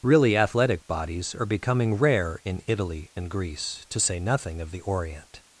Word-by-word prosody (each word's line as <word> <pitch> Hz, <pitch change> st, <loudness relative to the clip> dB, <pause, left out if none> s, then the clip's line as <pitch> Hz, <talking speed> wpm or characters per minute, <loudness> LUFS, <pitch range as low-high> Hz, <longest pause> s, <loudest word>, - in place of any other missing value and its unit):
Really 130 Hz, -5 st, +7 dB
athletic 120 Hz, +3 st, +3 dB
bodies 85 Hz, +1 st, -4 dB
are 115 Hz, -, -2 dB
becoming 115 Hz, +2 st, +1 dB
rare 100 Hz, -, +3 dB
in 95 Hz, -1 st, -6 dB
Italy 90 Hz, -8 st, -3 dB
and 90 Hz, 0 st, -7 dB
Greece, 85 Hz, -5 st, -5 dB
to -, -, -4 dB
say 90 Hz, -, +3 dB
nothing 90 Hz, -5 st, -2 dB
of 80 Hz, -1 st, -9 dB
the 90 Hz, 0 st, -10 dB
Orient. 80 Hz, -5 st, -6 dB
95 Hz, 170 wpm, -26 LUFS, 85-115 Hz, -, Really